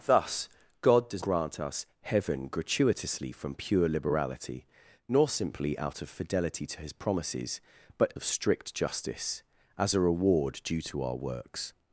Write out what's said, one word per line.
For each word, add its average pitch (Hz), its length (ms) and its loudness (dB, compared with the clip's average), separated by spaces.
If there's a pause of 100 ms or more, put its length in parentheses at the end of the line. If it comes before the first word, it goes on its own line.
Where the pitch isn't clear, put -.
Thus, - 440 2 (320)
God 120 280 6
does 92 140 -6
grant 82 380 0
us 73 260 -6 (180)
heaven 73 440 0
gratuitously 80 880 -2
from 71 220 -8
pure 90 340 2
liberality, 71 760 -2 (420)
nor 139 200 4
simply 73 500 -2
out 71 220 -4
of 71 80 -8
fidelity 85 580 -2
to - 140 -12
His 78 120 -10
promises, 78 680 -4 (380)
but - 180 4
of - 80 -10
strict - 500 0
justice, - 680 -4 (360)
as 98 160 2
a 98 60 4
reward 85 640 4
due 82 180 -2
to 71 200 -6
our 64 140 -2
works. 64 580 -8 (180)